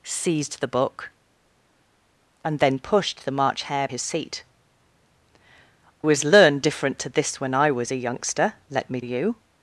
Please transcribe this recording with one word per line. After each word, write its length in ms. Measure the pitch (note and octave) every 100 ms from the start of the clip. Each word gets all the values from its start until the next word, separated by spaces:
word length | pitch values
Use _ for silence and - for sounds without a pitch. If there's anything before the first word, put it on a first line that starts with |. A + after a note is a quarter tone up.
seized 560 | - - F#3 D#3 C#3+ -
the 80 | C3
book, 440 | B2+ C3 - - _ _ _ _ _ _ _ _ _ _ _ _ _
and 160 | D#3+ D3
then 200 | C#3+ C3+
pushed 460 | - G#3 - -
the 60 | -
March 320 | C#3 C3+ -
Hare 260 | - C#3+ C#3
his 160 | B2+
seat. 400 | - E3 - - - _ _ _ _ _ _ _ _ _ _ - _ _ _ _
"was 220 | D#3 C#3+
learned 380 | D3 G#3 D#3+ C#3+
different 360 | D3 - C#3 C3
to 100 | C#3
this 300 | D3+ D3 -
when 140 | C3
I 160 | C3 D3+
was 200 | B2 A#2+
a 60 | C3
youngster, 580 | A#2+ B2 - - F#3+ - _
let 180 | C3+ -
me 120 | B2+
you. 360 | B2 B2 F#3+ A#3+ _ _